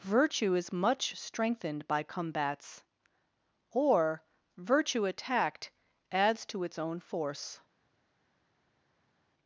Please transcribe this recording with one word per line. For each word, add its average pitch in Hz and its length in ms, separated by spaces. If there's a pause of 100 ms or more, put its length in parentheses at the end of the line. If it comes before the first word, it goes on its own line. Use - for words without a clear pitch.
"Virtue 208 520
is 175 180
much 185 420
strengthened 180 720
by 151 180
combats." 151 800 (840)
or: 180 520 (320)
"Virtue 240 480
attacked 190 680 (380)
adds 208 360
to 185 180
its 170 140
own 165 240
force." 147 580 (1900)